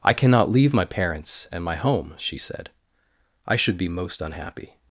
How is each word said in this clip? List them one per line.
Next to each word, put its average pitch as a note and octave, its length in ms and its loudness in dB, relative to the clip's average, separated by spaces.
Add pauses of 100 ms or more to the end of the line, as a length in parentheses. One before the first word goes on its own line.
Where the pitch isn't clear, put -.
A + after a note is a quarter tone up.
I F#2+ 100 4
cannot B2 380 6
leave C#3 220 4
my F#2+ 120 2
parents E2+ 640 -4
and E2+ 120 -8
my E2 120 -4
home,,, E2 420 -2
she - 220 -8
said." - 320 -8 (760)
I A2 100 0
should G#2+ 180 0
be F2+ 140 -2
most F2 320 -6
unhappy." D#2+ 540 -10 (220)